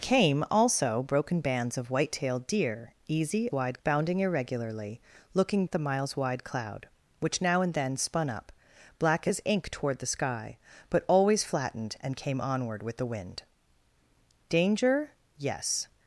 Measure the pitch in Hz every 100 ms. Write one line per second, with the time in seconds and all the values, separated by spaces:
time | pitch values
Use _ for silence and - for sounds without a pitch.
0 | - 262 170 139 - 208 240 - 127 113
1 | 135 143 - 175 147 127 120 131 123 131
2 | 147 - 135 127 123 214 139 110 113 _
3 | - 156 156 214 233 139 127 127 - 147
4 | 160 180 190 165 123 123 113 110 104 117
5 | _ - _ 180 190 208 180 175 147 135
6 | 139 - 131 127 - 131 110 101 - _
7 | _ _ 160 - 180 180 180 160 131 135
8 | - 165 151 107 - - _ - - _
9 | 160 160 - 190 - 208 - - 143 131
10 | 127 - 139 117 110 113 - - - -
11 | - 185 196 214 - 160 131 110 110 -
12 | 139 131 147 131 131 131 120 104 107 -
13 | 123 113 90 - - _ _ _ _ _
14 | _ _ _ _ _ 165 185 208 254 277
15 | 302 _ _ - 139 - - - - _